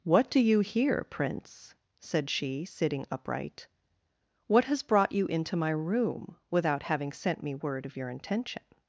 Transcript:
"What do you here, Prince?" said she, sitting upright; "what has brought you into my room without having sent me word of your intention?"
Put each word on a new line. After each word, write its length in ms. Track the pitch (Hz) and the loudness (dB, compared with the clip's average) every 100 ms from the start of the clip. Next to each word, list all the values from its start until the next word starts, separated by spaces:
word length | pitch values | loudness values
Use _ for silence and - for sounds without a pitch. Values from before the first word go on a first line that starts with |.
"What 280 | 170 180 262 | 6 4 6
do 80 | 269 | 4
you 220 | 226 214 | 6 4
here, 440 | 202 226 277 - - | 4 2 2 0 -4
Prince?" 640 | - 139 - - - - _ _ _ | -4 -2 -2 -10 -20 -20 _ _ _
said 300 | - 160 139 | -4 -2 -2
she, 360 | - 139 135 | -4 -4 -6
sitting 420 | 180 - 156 139 - | -8 -2 -2 -2 -4
upright; 560 | 135 - 127 139 - - _ _ _ _ _ _ _ - | -8 -4 -6 -6 -12 -20 _ _ _ _ _ _ _ 4
"what 160 | 214 | 4
has 180 | 247 285 | 4 -4
brought 300 | - 208 196 | 2 2 4
you 140 | 196 196 | 0 0
into 300 | 160 160 175 | 0 0 -2
my 160 | 160 | 0
room 640 | 156 160 226 214 - - - _ | -2 -2 0 0 -2 -10 -18 _
without 340 | 175 160 143 | 0 0 -2
having 280 | - 151 143 | -2 -2 -2
sent 320 | - 185 - | -4 -4 -2
me 100 | 147 | -4
word 320 | 139 147 135 135 | -4 -4 -6 -8
of 100 | 135 | -8
your 140 | 127 | -8
intention?" 520 | 127 - 214 247 - _ _ | -8 -4 -4 -4 -10 _ _